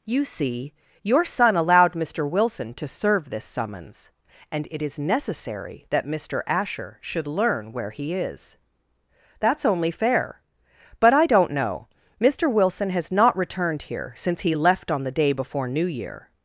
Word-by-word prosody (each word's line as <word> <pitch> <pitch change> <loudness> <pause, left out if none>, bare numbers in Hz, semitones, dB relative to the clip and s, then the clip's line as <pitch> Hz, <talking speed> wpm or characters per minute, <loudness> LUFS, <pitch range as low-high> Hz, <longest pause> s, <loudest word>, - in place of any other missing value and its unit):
You 260 +6 0
see, 135 - -2 0.3
your 260 +11 +4
son 240 - +4
allowed 175 +1 +6
Mister 160 -2 -3
Wilson 190 - 0
to 150 - -7
serve 200 0 +1
this 110 -2 -4
summons, 105 -8 -3 0.4
and 150 -1 -4
it 155 -1 -7
is 150 0 -4
necessary 260 - -3
that - - 0
Mister 155 0 -4
Asher 195 +3 -3
should 160 -3 -5
learn 150 - -1
where 115 -4 -6
he 145 +9 -6
is." 185 - -5 0.8
"That's 265 +7 +1
only 170 -6 +1
fair; 225 +9 -1 0.6
but 230 +1 +8
I 305 +4 +6
don't 200 - +5
know. 135 -4 -4 0.3
Mister 280 +7 +3
Wilson 200 -4 +2
has 175 -2 -2
not 210 +3 +5
returned 175 -4 -3
here 125 - -7
since 175 +8 0
he 170 -4 +1
left 175 +2 +2
on 140 -3 -2
the 130 +2 -6
day 145 -2 +4
before 135 0 -4
New 150 +8 -1
Year." 150 -10 -8
170 Hz, 165 wpm, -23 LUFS, 145-210 Hz, 0.8 s, but